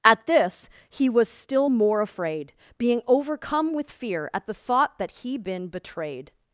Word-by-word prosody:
At 225 0 +8
this 325 -1 +3 0.2
he 270 -2 +1
was 235 -2 +4
still 270 +1 +1
more 215 -4 +4
afraid, 160 -7 -5 0.2
being 240 0 +2
overcome 300 +4 +1
with 295 -1 -4
fear 175 - -5
at 195 - -4
the 215 - -6
thought 255 +7 +1
that - - -5
he 260 +2 -7
been 185 -4 -6
betrayed. 160 -6 -9
235 Hz, 165 wpm, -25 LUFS, 185-275 Hz, 0.2 s, At